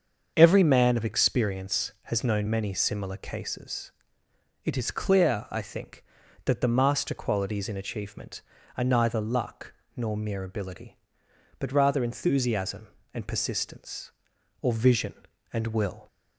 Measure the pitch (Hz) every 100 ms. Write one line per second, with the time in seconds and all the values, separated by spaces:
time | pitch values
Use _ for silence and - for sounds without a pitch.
0 | _ _ _ - 165 196 165 127 123 120
1 | 107 - - 127 107 95 95 - - _
2 | - 117 123 107 104 113 107 92 - 104
3 | 98 95 - 101 92 - - - - _
4 | _ _ _ _ _ _ - 135 - -
5 | - 190 165 107 - 107 104 107 - -
6 | _ _ _ - - 127 120 120 135 139
7 | - 123 - 104 98 104 101 98 - 107
8 | 101 - - - _ _ - - 127 123
9 | 117 110 107 123 107 - - _ _ -
10 | 113 107 107 98 95 104 92 90 - _
11 | _ _ _ _ _ _ 127 139 139 135
12 | 120 110 170 139 123 104 95 95 110 _
13 | _ 123 104 113 - 107 - - - -
14 | - _ _ _ _ _ 131 113 127 120
15 | 101 - - _ _ 117 110 110 98 -
16 | - _ _